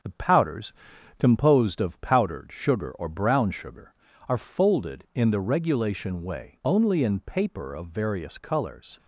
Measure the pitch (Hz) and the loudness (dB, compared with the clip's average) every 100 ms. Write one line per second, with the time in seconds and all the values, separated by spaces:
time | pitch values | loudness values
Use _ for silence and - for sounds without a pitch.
0 | - - - 175 82 76 107 _ - - | -14 -8 4 4 4 -4 -14 _ -20 -20
1 | - - 127 113 151 139 110 - 92 - | -20 2 4 6 6 6 4 -2 -4 -4
2 | - 127 95 71 - - - 117 71 - | 2 2 2 -6 -14 -4 0 0 -2 -6
3 | 85 80 104 135 107 - 67 60 - _ | -8 -2 2 2 0 -4 -12 -16 -20 _
4 | _ _ - 123 - - 196 170 85 67 | _ _ -6 -6 -4 0 2 2 -2 -10
5 | - - 117 104 98 156 165 135 110 98 | -8 0 2 2 0 -2 0 -2 -2 -4
6 | 95 90 87 73 - _ 131 202 226 180 | -6 -6 -6 -8 -10 _ 0 2 2 2
7 | 120 98 - - 202 - 69 71 85 87 | 2 0 -2 -4 -4 -6 -10 -10 -8 -4
8 | 107 98 73 - - 156 92 58 - - | -4 -4 -8 -14 -6 -4 -4 -12 -20 -20